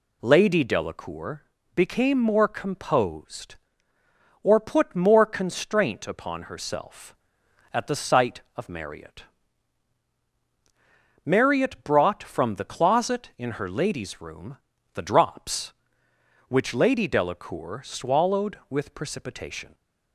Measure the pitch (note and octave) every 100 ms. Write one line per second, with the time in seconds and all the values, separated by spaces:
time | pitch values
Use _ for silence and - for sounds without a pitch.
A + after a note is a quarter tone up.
0 | _ _ A2+ D3+ G#3 E3+ A#2 F#2 D#2+ -
1 | - D#2 F2 D3 _ _ _ - F#3 -
2 | C4 C4+ A3+ G#3+ G#3 - G3 F#3 - C#3+
3 | F#2+ D#2 - - - - _ _ _ _
4 | _ _ _ _ - G#3+ G#3+ - G3+ F#3
5 | F#3 A3 G#3+ - F#3 - - G#3+ D#3+ G2
6 | - - F2 E2+ F2 F2 - - - -
7 | - _ _ _ _ _ _ A#2+ - D3
8 | - C3+ B2 - _ - - E2+ D2+ D#2
9 | - - - _ _ _ _ _ _ _
10 | _ _ _ _ _ _ _ _ _ _
11 | _ _ - F#3+ C4+ C#4 C4 - - D3
12 | E3 G#3 - - A#2+ G2+ F#2+ - E3+ A#3
13 | A#3 B3 - - A#2+ G#2 F#2+ G2 F#3+ C#3
14 | F#2+ - E2 E2 F#2+ C#3 _ _ _ -
15 | F2 B2+ B2+ - - - - _ _ _
16 | _ _ _ _ _ C3 - A#2+ G3 A#3+
17 | E3+ A2+ F2+ F2 - E2 D#2+ A#2 - -
18 | B2 C#3 F3+ G3 G#3 - _ C#3 - -
19 | D3 C3 B2+ - D2 - - _ _ _
20 | _